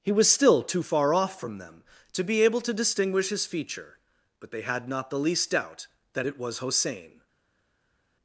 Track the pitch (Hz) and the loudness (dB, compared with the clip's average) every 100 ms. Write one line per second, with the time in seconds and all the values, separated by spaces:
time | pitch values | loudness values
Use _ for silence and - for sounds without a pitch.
0 | - 208 214 - 277 147 - 180 - 156 | 2 4 4 6 6 6 2 -4 0 0
1 | 143 175 190 - 117 101 87 82 _ - | 4 2 0 -6 -10 -10 -14 -20 _ -20
2 | _ - 180 220 220 233 240 214 233 - | _ -6 -2 4 4 4 -2 -2 -2 0
3 | 190 190 190 202 - 170 - - 76 - | 0 0 0 -4 -4 -6 -6 -10 -14 -20
4 | _ _ _ _ 110 110 117 123 120 135 | _ _ _ _ -12 -8 -4 -6 -4 -8
5 | 131 143 151 170 - 165 90 80 - _ | -4 -2 -2 -2 0 -2 -4 -14 -20 _
6 | _ 135 131 139 120 113 127 - 156 104 | _ -4 -4 -4 -8 -6 -4 -2 -2 -6
7 | 80 95 _ _ _ _ _ _ _ _ | -14 -20 _ _ _ _ _ _ _ _
8 | _ _ | _ _